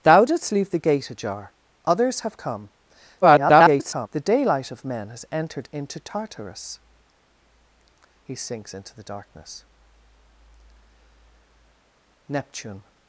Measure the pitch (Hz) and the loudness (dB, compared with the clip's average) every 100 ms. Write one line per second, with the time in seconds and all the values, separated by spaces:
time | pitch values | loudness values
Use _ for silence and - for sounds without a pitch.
0 | 160 175 254 330 - 202 190 170 160 143 | 8 8 6 0 -2 -2 -2 -2 0 0
1 | - 123 110 101 95 _ _ _ - 180 | -2 -10 -8 -8 -12 _ _ _ -2 0
2 | 247 247 220 - 143 107 104 _ _ _ | 0 -2 -8 -8 -10 -10 -12 _ _ _
3 | - _ 175 147 143 151 165 139 - 143 | -20 _ 6 6 8 8 8 4 -2 -8
4 | 110 156 165 247 247 139 131 123 131 117 | -6 -6 0 0 2 -2 -4 -12 -8 -8
5 | 104 120 - 156 160 - 131 147 139 156 | -10 -16 -10 -8 -8 -10 -12 -12 -12 -14
6 | - 208 214 - 101 - - - _ _ | -12 -12 -12 -14 -14 -14 -16 -18 _ _
7 | _ _ _ _ _ _ _ _ _ _ | _ _ _ _ _ _ _ _ _ _
8 | _ _ - 127 - 117 104 95 98 - | _ _ -16 -12 -10 -12 -12 -16 -16 -20
9 | 101 101 - 80 78 - _ _ _ _ | -14 -14 -14 -20 -20 -20 _ _ _ _
10 | _ _ _ _ _ _ - _ _ _ | _ _ _ _ _ _ -20 _ _ _
11 | _ _ _ _ _ _ _ _ _ _ | _ _ _ _ _ _ _ _ _ _
12 | _ _ - 143 - - 110 101 _ _ | _ _ -8 -8 -8 -16 -14 -16 _ _